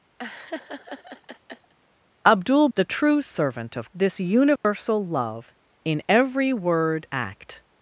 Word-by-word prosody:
Abdul', 265 +9 +5
The 190 - +3
true 295 - +1
servant 130 - -5
of 115 0 -9
This 195 +2 -1
universal 215 0 +1
love 120 - -6 0.3
in 155 -1 -2
every 265 +4 +3
word 165 -7 -1
act. 120 -7 -8
185 Hz, 90 wpm, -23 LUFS, -, 0.3 s, Abdul